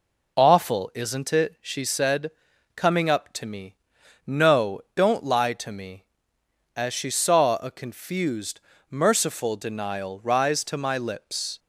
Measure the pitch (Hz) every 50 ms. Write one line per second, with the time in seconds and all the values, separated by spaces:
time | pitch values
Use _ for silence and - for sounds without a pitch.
0 | _ _ _ _ _ _ _ - 131 147 170 170 - - 120 98 92 - _ 120
1 | 120 117 123 135 139 - 160 156 160 - 175 _ _ - - 143 131 - - -
2 | 139 135 139 147 147 156 _ _ _ _ _ _ _ _ _ - - 175 170 175
3 | 165 160 147 - _ _ - - - 110 104 98 95 95 _ _ _ _ _ _
4 | _ - _ _ _ - 135 143 160 160 151 123 110 101 98 - - _ _ -
5 | 185 208 233 - - 135 127 120 123 120 120 - - 120 104 98 95 95 92 95
6 | _ _ _ _ _ _ _ _ _ _ _ _ _ _ _ 113 120 123 - -
7 | - 135 - - - - 170 165 147 123 113 - - 131 _ - 139 123 - -
8 | - - 175 185 180 151 120 107 98 - - _ _ _ _ _ _ _ 131 135
9 | 160 208 226 - - 160 - - 127 117 110 98 - 113 110 107 104 101 101 98
10 | 98 95 95 98 113 117 120 127 135 143 151 147 - - - 143 139 135 135 131
11 | 120 117 101 - _ _ - - - - - - _